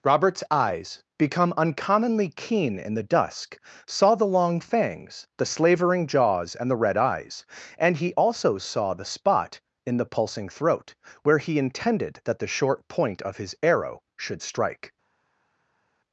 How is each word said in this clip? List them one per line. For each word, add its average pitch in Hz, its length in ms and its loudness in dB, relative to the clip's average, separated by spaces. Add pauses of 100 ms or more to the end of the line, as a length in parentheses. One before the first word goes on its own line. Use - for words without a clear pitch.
Robert's 151 460 2
eyes, 104 540 -2 (160)
become 170 380 2
uncommonly 202 720 0
keen 143 500 -2
in 107 160 -6
the 110 80 -4
dusk, - 560 0 (260)
saw 208 300 4
the 214 100 2
long 180 340 2
fangs, 123 680 -4 (100)
the 131 80 0
slavering 175 640 2
jaws 101 480 0
and 123 160 -4
the 131 40 2
red 104 220 2
eyes, 107 480 -2 (320)
and 175 200 2
he 175 180 -2
also 120 420 0
saw 95 380 -4
the 90 100 -14
spot - 540 -2 (260)
in 123 120 -2
the 120 100 0
pulsing 107 420 -4
throat - 480 -2 (280)
where 147 160 4
he 151 180 -2
intended 135 680 -2
that 113 120 -2
the 107 80 -6
short - 420 -2
point 120 360 -2
of 98 140 -8
his 98 260 -10
arrow 98 400 0 (140)
should - 240 -10
strike. - 500 -6 (1200)